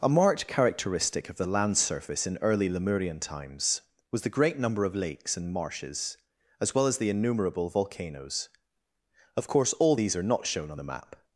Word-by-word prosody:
A 130 - +5
marked 180 +7 +5
characteristic - - +1
of - - -13
the 95 - -1
land 100 +2 +1
surface 75 - +2
in 95 -2 -5
early 105 -3 +3
Lemurian 90 -2 -1
times 70 -2 -1 0.3
was - - -2
the - - -2
great 150 +2 +3
number 115 -5 0
of 100 0 -1
lakes 85 -8 -3
and 85 0 -6
marshes, 85 -2 -5 0.4
as - - 0
well 135 0 +4
as 130 -1 +2
the 110 -4 0
innumerable 100 -5 0
volcanoes. 85 -9 -4 0.9
Of - - -1
course, 140 -3 +4
all 160 -2 +5
these 105 - +2
are 90 - -3
not - - +1
shown 75 - -2
on 75 - -11
the 70 - -10
map. 65 -3 -10
100 Hz, 185 wpm, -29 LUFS, 85-115 Hz, 0.9 s, A